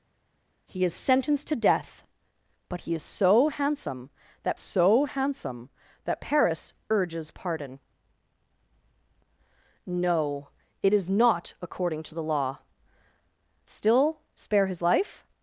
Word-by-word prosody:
He 185 -1 -4
is 175 -2 +3
sentenced 270 +2 +4
to 305 - 0
death; 225 -5 0 0.6
but 180 -1 -6
he 170 - -4
is 160 -2 -3
so 215 +10 +4
handsome 280 - -2 0.3
that - - -2
so 205 +10 +3
handsome 265 - -4 0.4
that - - -3
Paris 230 - +1 0.2
urges 165 -7 -1
pardon. 145 -7 -6 2.1
No; 160 -6 -1 0.3
it 195 - +4
is 195 -4 +2
not 205 -3 +2
according 175 -3 -4
to 155 - -11
the 165 - -4
law. 140 -4 -2 1.1
Still, 275 +8 +2
spare 200 -2 +1
his 180 -2 -5
life? 180 - +1
180 Hz, 115 wpm, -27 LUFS, 160-250 Hz, 2.1 s, sentenced